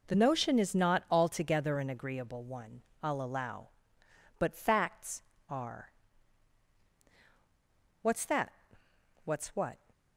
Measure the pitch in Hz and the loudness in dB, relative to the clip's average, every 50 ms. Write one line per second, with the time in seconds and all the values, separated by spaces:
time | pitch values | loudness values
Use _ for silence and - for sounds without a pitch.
0 | _ - 185 196 220 262 320 320 - 330 269 233 202 180 - 185 180 175 180 - | _ 2 4 6 6 6 6 4 2 2 4 4 2 2 2 2 4 4 2 2
1 | - - 170 165 170 165 - - 165 143 160 156 139 151 143 143 135 135 131 117 | 2 2 4 4 4 4 0 -4 0 0 0 0 2 0 -2 -2 -2 -4 -6 -6
2 | - 135 131 127 123 110 123 123 120 123 127 123 113 110 120 123 _ _ _ _ | -6 -6 -6 -6 -8 -8 -10 -12 -10 -10 -12 -12 -12 -14 -18 -20 _ _ _ _
3 | - 156 143 135 131 123 131 131 127 120 104 98 92 - _ _ _ _ _ _ | -4 -2 -2 -2 -2 -4 -2 -4 -4 -4 -8 -12 -14 -18 _ _ _ _ _ _
4 | _ _ - - - - _ _ 175 165 - - - - 220 214 180 165 - - | _ _ -20 -20 -20 -20 _ _ -2 -2 -2 -2 2 2 4 4 2 0 -4 -12
5 | - - - - _ _ _ _ _ - 143 131 123 117 113 113 - - _ _ | -12 -12 -12 -12 _ _ _ _ _ -10 -8 -8 -8 -8 -10 -14 -16 -20 _ _
6 | _ _ _ _ _ _ _ _ _ _ _ _ _ _ _ _ _ _ _ _ | _ _ _ _ _ _ _ _ _ _ _ _ _ _ _ _ _ _ _ _
7 | _ _ _ _ - _ _ _ _ _ _ _ _ _ _ _ _ _ _ _ | _ _ _ _ -20 _ _ _ _ _ _ _ _ _ _ _ _ _ _ _
8 | - 220 226 - - - 302 254 - - _ _ _ _ - - _ _ _ _ | -2 -2 -2 -2 -2 -2 0 -2 -2 -4 _ _ _ _ -20 -20 _ _ _ _
9 | _ _ _ _ _ - 156 - - - - 208 180 123 - _ _ _ _ _ | _ _ _ _ _ -6 -6 -6 -6 -8 -4 -4 -4 -4 -6 _ _ _ _ _
10 | _ _ _ | _ _ _